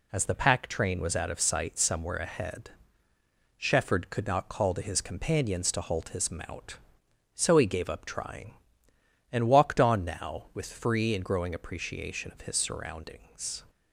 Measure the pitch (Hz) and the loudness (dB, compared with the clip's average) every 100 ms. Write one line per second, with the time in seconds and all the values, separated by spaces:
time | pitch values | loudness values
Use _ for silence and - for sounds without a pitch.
0 | _ 95 - 95 139 127 - - 98 90 | _ -4 -2 2 4 4 0 -2 0 0
1 | 85 85 87 85 - 78 82 - - 85 | -2 -2 -2 0 0 0 -4 -2 0 0
2 | 82 85 82 - 85 - - - - _ | -2 -4 -6 -6 -6 -8 -16 -20 -20 _
3 | _ _ _ _ _ _ - 139 - 95 | _ _ _ _ _ _ 2 2 4 0
4 | - - 101 92 - - 98 98 95 90 | 0 -6 -2 -2 -2 0 0 0 -2 -4
5 | - 87 - 156 117 90 90 - - 82 | -4 -6 0 2 2 0 -2 -4 -2 -2
6 | - 90 - 87 - - - - - _ | -2 -4 -4 -4 -10 -12 -14 -18 -20 _
7 | _ _ _ - - 151 107 95 85 78 | _ _ _ -2 6 8 8 2 -2 -6
8 | - - - - - - _ _ _ _ | -6 -8 -8 -10 -14 -18 _ _ _ _
9 | _ _ _ 123 117 139 147 - 120 113 | _ _ _ 0 6 6 6 6 6 4
10 | 90 82 76 82 - - - - 120 110 | 0 -6 -8 -8 -8 -10 -10 -4 0 2
11 | 113 101 92 92 87 87 - 85 - 90 | 2 0 0 0 0 -6 -8 -8 -6 -6
12 | 82 - - - - - - - - 80 | -8 -8 -10 -12 -4 -2 -2 -4 -8 -10
13 | 80 - - - - - - _ _ | -12 -16 -20 -12 -10 -10 -14 _ _